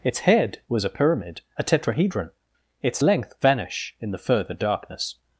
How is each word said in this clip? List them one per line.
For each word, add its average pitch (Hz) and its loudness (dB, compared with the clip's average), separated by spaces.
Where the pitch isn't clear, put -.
Its - 0
head 180 2
was 110 0
a 101 -2
pyramid, 120 0
a 113 -4
tetrahedron; 135 0
its 127 -2
length 156 0
vanish 135 0
in 104 -4
the 92 -6
further 110 0
darkness. - -4